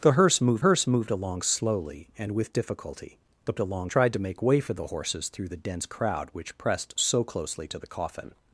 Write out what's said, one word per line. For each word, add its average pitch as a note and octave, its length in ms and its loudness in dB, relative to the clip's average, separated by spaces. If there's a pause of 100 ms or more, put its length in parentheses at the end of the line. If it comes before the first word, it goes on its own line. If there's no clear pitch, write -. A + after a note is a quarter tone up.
The D3 120 8
hearse E3+ 280 6
moved B2 240 4
hearse F3+ 280 4
moved A#2+ 240 2
along F#2 320 -2
slowly E2 760 -2
and G#2 140 -4
with G#2+ 200 -2
difficulty; - 680 -6 (280)
the - 140 -4
along F#2 320 -2
tried B2 260 4
to A2 60 -4
make F#2+ 240 -4
way C3+ 180 6
for A2+ 140 -4
the E2 120 -6
horses - 420 -6
through F#2 200 -8
the F2 80 -8
dense F2 300 -6
crowd F#2+ 460 -2
which - 260 -12
pressed - 380 -2
so - 260 2
closely D#2+ 460 -6
to E2 100 -10
the - 80 -12
coffin. - 480 -8 (180)